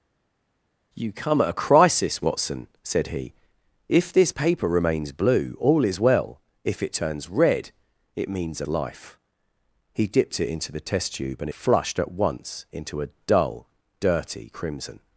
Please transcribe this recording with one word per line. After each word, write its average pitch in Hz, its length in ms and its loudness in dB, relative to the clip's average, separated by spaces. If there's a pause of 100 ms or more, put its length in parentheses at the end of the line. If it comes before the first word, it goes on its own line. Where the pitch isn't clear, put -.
(960)
"You 113 160 -6
come 151 300 0
at 82 80 6
a 85 60 -4
crisis, - 640 6
Watson," 67 460 -4 (160)
said - 240 0
he. 67 260 -8 (560)
"If 165 240 2
this 185 180 4
paper 170 400 -2
remains 82 440 0
blue, 85 480 0
all 147 260 4
is 90 140 -2
well. 104 420 2 (220)
If 107 180 -2
it - 120 -4
turns 78 360 -6
red, 110 400 2 (460)
it - 120 -4
means 87 320 -6
a 71 80 -4
life." 76 500 -6 (760)
He 107 140 0
dipped - 320 0
it 73 100 -2
into 80 220 -8
the 76 100 -10
test - 340 -6
tube 67 260 -8
and 73 120 -6
flushed - 440 0
at 76 140 -4
once 87 600 -6
into 76 300 -8
a 71 60 -6 (180)
dull, 69 420 0 (300)
dirty 78 520 -2
crimson. 69 500 -10 (160)